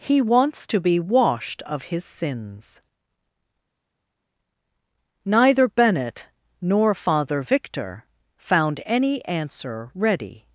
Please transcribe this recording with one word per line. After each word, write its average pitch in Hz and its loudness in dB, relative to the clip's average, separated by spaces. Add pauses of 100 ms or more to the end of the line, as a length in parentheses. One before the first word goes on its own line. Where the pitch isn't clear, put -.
He 285 0
wants 254 2
to 208 0
be 175 2
washed 175 0
of - -8
his 170 -6
sins." 110 -8 (2500)
Neither 247 4
Bennett 170 0 (300)
nor 202 2
Father 147 0
Victor 117 -4 (320)
found 156 0
any 262 -2
answer 127 -6
ready. 170 -2 (100)